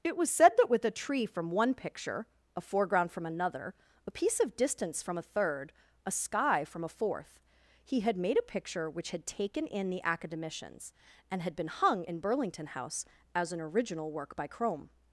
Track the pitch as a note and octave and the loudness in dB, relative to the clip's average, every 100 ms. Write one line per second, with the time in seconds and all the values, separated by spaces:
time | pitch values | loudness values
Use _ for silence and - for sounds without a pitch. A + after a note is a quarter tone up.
0 | E4+ E4 E4 - E4 - - A#3+ A3+ - | -4 0 0 8 8 8 6 4 2 -2
1 | - C#4 G#3+ F3+ E3 F3+ A#3+ B3+ E3 - | -2 -2 -2 -2 -2 2 2 2 -6 -6
2 | - G#2+ A#3 _ _ - - G3 F#3+ F#3 | -6 -6 -8 _ _ -10 0 2 4 4
3 | F3 - E3 E3 F3+ - - - _ _ | 2 -2 -6 -2 -2 -2 -10 -12 _ _
4 | - - F#4+ - G4+ - C4 - F3 D3+ | -12 -2 0 2 0 2 0 0 -4 -4
5 | - F3 E3 G#3 F#3 C#3+ C#3+ _ _ _ | -4 -6 -2 0 2 0 -8 _ _ _
6 | - - - G#3+ C#4+ E3+ D#3 E3+ E3 - | -4 -4 -2 0 2 2 0 -6 -8 -2
7 | G#3+ - - - _ _ _ _ - C4 | -2 -2 -8 -20 _ _ _ _ -2 0
8 | G#3 F#3 F3+ G4 A#4+ F#3+ - F3+ D#3+ E3 | 2 2 2 2 0 -6 -4 -4 -4 -4
9 | - F3 - - G3+ D#4 D#4 G3+ F#3+ F#3 | -6 -6 -6 -4 -2 -2 -2 -2 0 0
10 | - E3 E3+ D#3+ D#3+ - D2+ - - _ | 0 -2 -4 -6 -6 -8 -12 -14 -18 _
11 | - - _ F#3 E3+ C#3+ D#3+ - F#4+ G#3+ | -20 -20 _ -4 -4 -4 -6 2 4 4
12 | E3+ E3+ G3 C4+ G#3+ - D3+ C3+ B2+ - | -2 -4 0 0 0 -4 -8 -8 -6 -8
13 | - _ _ F3 E3+ E3+ D#3 F#3 A#3+ D#3+ | -10 _ _ -4 -2 -4 0 0 0 -4
14 | D#3 D3+ C#3 - D3 - A#3 D#3 B2+ _ | -4 -6 -6 -6 -8 -2 0 0 -8 _
15 | _ | _